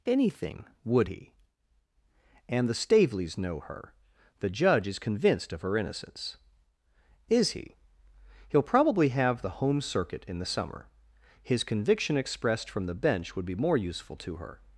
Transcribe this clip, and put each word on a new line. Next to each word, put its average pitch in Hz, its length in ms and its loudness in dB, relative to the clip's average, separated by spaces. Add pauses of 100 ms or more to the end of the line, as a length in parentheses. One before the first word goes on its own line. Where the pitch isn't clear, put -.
"Anything, 240 600 0 (180)
would 113 260 4
he?" - 280 -12 (1120)
"And 123 200 0
the 117 120 -4
Staveleys 110 560 2
know 90 220 -4
her. - 360 -14 (440)
The 101 120 -2
judge 120 360 2
is 98 120 -6
convinced 113 540 0
of 85 100 -8
her 95 140 -2
innocence." - 600 -6 (920)
"Is 226 220 4
he? - 240 -12 (720)
He'll 143 140 4
probably 247 460 4
have 127 340 0
the 90 160 -6
Home 143 220 2
Circuit - 480 -4
in 87 100 -6
the 90 60 -6
summer. - 440 -8 (540)
His 120 220 0
conviction 143 520 0
expressed - 540 -2
from 95 160 -4
the 87 80 -4
bench 95 400 -2
would 95 100 -4
be 92 100 -4
more 147 220 0
useful 87 400 -6
to 82 200 -10
her. - 240 -14 (160)